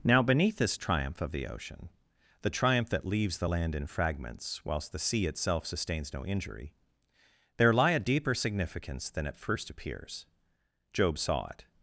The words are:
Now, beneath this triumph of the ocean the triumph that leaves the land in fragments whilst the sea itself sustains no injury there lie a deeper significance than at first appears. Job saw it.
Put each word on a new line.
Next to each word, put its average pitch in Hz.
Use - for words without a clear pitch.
Now, 123
beneath 139
this -
triumph 73
of 80
the 67
ocean -
the -
triumph 123
that -
leaves 101
the 87
land 85
in 71
fragments 71
whilst -
the 78
sea 104
itself 80
sustains 80
no 67
injury 76
there 117
lie 139
a 160
deeper 127
significance 92
than 73
at 65
first -
appears. -
Job 85
saw 64
it. -